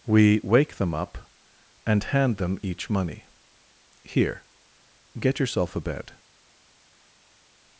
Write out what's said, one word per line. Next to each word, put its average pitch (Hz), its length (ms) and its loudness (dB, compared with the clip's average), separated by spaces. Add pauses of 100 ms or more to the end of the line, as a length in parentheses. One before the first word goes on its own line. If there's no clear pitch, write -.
We 107 380 6
wake 123 320 2
them 87 200 -2
up - 360 -8 (540)
and 104 180 2
hand 131 340 0
them 92 260 -2
each 90 260 -6
money. 90 360 -2 (760)
"Here, 82 440 -2 (760)
get 127 200 -2
yourself 104 360 -2
a 85 60 -4
bed." 73 320 -8 (1700)